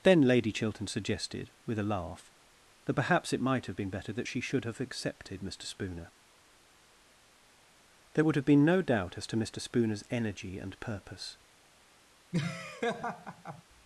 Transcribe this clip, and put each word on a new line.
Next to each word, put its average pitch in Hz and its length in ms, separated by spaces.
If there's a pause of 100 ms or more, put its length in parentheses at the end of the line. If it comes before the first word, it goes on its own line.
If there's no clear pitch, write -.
Then 185 180
Lady 123 300
Chiltern 104 360
suggested, - 640 (140)
with 117 120
a 104 60
laugh, 90 480 (540)
that 147 100
perhaps 156 380
it 131 80
might 127 260
have 95 80
been 98 160
better 101 220
that 113 140
she - 140
should 120 240
have 117 160
accepted - 640
Mister - 220
Spooner. 90 460 (2000)
There 151 100
would 156 140
have 139 100
been 143 180
no 180 180
doubt 104 360
as - 100
to - 80
Mister 110 240
Spooner's 110 500
energy 101 480
and - 220
purpose. - 580 (2500)